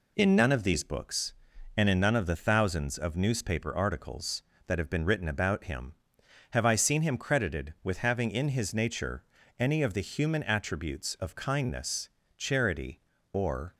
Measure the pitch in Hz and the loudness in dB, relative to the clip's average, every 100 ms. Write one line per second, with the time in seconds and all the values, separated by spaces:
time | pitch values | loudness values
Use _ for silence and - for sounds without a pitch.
0 | _ - 196 196 120 135 98 78 - 64 | _ 4 6 8 6 4 4 2 0 -6
1 | 62 - - - - - - - 101 92 | -4 -6 -8 -12 -20 -16 -6 2 4 6
2 | 101 117 90 85 - 110 104 82 71 - | 4 4 0 0 2 4 4 0 -4 -4
3 | 82 82 101 117 - 78 78 85 101 80 | -4 0 0 0 -2 -4 -2 0 0 -2
4 | - - - - _ _ - 87 78 90 | -8 -10 -8 -8 _ _ -4 -2 0 0
5 | 80 104 85 69 92 101 - 67 64 - | 2 0 0 -2 -2 -2 -6 -10 -10 -18
6 | _ _ _ - _ 120 113 110 - 147 | _ _ _ -20 _ 2 2 4 2 2
7 | 160 120 - 143 92 71 69 - 95 92 | 2 -2 0 0 0 -4 -8 -8 -6 -2
8 | 120 120 117 107 147 131 101 110 113 - | 0 0 0 0 -2 -2 -2 -2 -2 -2
9 | 64 64 _ _ _ - 123 156 131 95 | -6 -8 _ _ _ -2 0 2 0 -2
10 | - - 151 156 107 107 - 78 80 69 | -4 -2 0 0 0 -2 -2 -6 -4 -6
11 | - - 82 - - 139 127 65 - - | -8 -6 -8 -6 -4 -2 -2 -4 -6 -6
12 | - _ _ _ - 135 117 73 65 - | -8 _ _ _ -2 0 0 0 -6 -12
13 | _ _ _ 98 92 65 82 | _ _ _ -2 -2 -2 -6